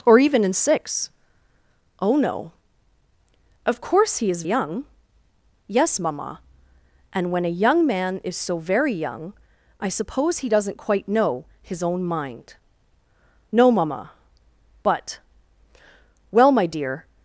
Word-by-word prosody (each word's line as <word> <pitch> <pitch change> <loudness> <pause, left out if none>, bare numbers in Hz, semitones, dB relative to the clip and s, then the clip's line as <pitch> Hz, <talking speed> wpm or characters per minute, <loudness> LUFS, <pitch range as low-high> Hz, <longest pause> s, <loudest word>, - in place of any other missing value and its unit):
"Or 230 -1 +10
even 265 -5 +4
in 190 -1 +1
six." 300 +10 +1 0.9
"Oh, 200 +7 +2
no." 290 - -1 1.1
"Of - - -1
course 410 +3 +3
he 220 -5 -1
is 170 -2 -3
young." 255 - -2 0.8
"Yes, 250 - +2
mamma." 160 -4 -6 0.7
"And 180 -2 -2
when 175 -1 -1
a - - 0
young 240 - +3
man 185 -6 -1
is 180 - -6
so 175 -2 -3
very 210 - 0
young, 160 +2 -7 0.5
I 200 - -3
suppose 265 - -2
he 255 - -5
doesn't 210 -2 +1
quite 200 -2 -2
know 205 - 0 0.2
his 180 -2 -8
own 180 +1 -2
mind." 155 -9 -6 1.0
"No, 245 +3 +7
mamma. 165 -8 -2 0.7
But" - - -1 1.1
"Well, 250 +6 +8
my 220 -8 +4
dear." 145 -3 -6
200 Hz, 130 wpm, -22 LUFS, 175-250 Hz, 1.1 s, Or